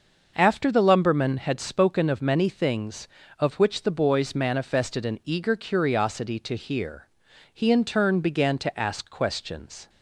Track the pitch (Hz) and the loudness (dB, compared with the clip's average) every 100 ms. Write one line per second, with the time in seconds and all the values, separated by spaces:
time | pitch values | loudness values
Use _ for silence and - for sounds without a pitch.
0 | _ _ _ - 190 - 277 226 190 185 | _ _ _ 2 2 4 0 4 6 6
1 | 175 147 135 131 - 131 - - 190 185 | 4 2 0 -2 -4 -6 -4 2 2 2
2 | 160 127 135 143 190 - 151 113 107 - | -2 0 0 0 0 0 -2 -2 -6 -10
3 | - - - - 147 - 208 - 208 160 | -18 -20 -20 -4 -4 2 0 2 -4 2
4 | 147 139 139 139 127 131 - 135 120 131 | 2 2 0 -2 -2 -2 0 -2 0 -4
5 | 113 110 - 170 175 220 - 190 156 117 | -4 -6 -6 -4 -2 -4 -2 0 2 2
6 | 110 - 113 113 - 117 - 135 82 73 | 0 -2 -6 -6 -6 -8 -4 -4 -4 -10
7 | - _ _ - - - 220 240 220 220 | -20 _ _ -20 -20 -2 2 2 2 0
8 | 202 190 170 151 139 139 - - 107 - | 2 0 0 0 0 0 -4 -4 -6 -6
9 | - - 113 - - 80 78 - - _ | -16 -4 -4 -4 -10 -14 -14 -20 -20 _